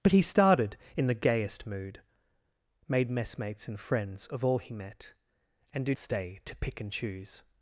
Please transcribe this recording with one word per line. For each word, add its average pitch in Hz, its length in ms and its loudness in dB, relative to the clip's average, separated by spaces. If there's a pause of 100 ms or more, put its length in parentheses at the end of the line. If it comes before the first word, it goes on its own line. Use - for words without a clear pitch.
But 190 80 6
he 190 100 8
started 175 560 4 (180)
in 135 120 2
the 123 60 2
gayest 113 540 0
mood, 98 340 -8 (880)
made 127 220 2
messmates 113 580 -4
and 107 120 -8
friends 101 480 -4
of 127 160 -6
all 127 140 2
he - 160 -8
met, 101 400 -14 (600)
and 135 120 -4
did 135 120 0
stay 95 480 -6
to - 100 -10
pick - 260 -6
and 104 100 -6
choose. 98 520 -8 (180)